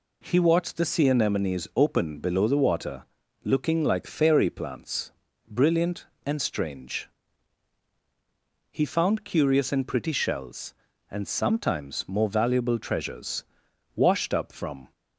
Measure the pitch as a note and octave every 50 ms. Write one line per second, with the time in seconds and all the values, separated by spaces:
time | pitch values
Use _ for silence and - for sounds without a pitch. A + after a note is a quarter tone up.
0 | _ _ _ _ - - - F3+ F3 E3+ E3 F3 - - - - E3+ - - -
1 | D3+ C3 C3 B2 A2 G#2 G2+ G2 G2 F#2+ F#2 F#2 F2+ - _ A#2 C#3+ D3+ - A#2+
2 | F2+ D#2 D2+ D2+ D#2 F2+ F2 F#2 G2+ A#2 C#3 D3 C#3 A2 E2+ E2 - D2 C2+ B1+
3 | - _ _ _ _ _ _ _ _ G#2 B2 C3+ - - E3 E3 D#3 B2+ F#2+ F#2
4 | - - - - D#3 D#3+ D#3 C#3+ G#2 E2+ - - D#2+ C#2 C2 B1 - - - -
5 | - - _ _ _ _ _ _ _ - G#2+ A2 C3+ D#3+ E3+ E3 E3+ F3 F3 -
6 | - _ _ _ _ C#3 D3+ D3 - - - - F2+ D#2 C#2+ C2 B1+ - - -
7 | - _ _ _ _ _ _ _ _ _ _ _ _ _ _ _ _ _ _ _
8 | _ _ _ _ _ _ _ _ _ _ _ _ _ _ _ - D3+ - - E3
9 | E3+ F#3+ A3 G#3 - - - E3 C#3+ C#3 C3+ C#3 C3 - C#3+ C3+ C3 C3 - A#2+
10 | - E3 D3 - - - D#2 C2+ C2+ B1 - - - - _ _ _ _ _ _
11 | _ _ - G#2 G2+ - - - A2 - A3 A3+ - C3 F2+ D#2 C#2+ C#2 - -
12 | - - F#2+ G#2 A2 G#2 G2 G#2+ A2+ B2 B2 B2+ A#2+ A#2+ A#2+ A#2 - - A2 E2
13 | D#2 D#2 B1 B1 A#1+ - - - - _ _ _ _ _ _ _ _ _ _ G#2+
14 | B2+ E3+ G3 F#3+ - - - E2+ D#2 _ - - F#2 D#2+ C#2+ C2+ B1+ - _ _
15 | _ _ _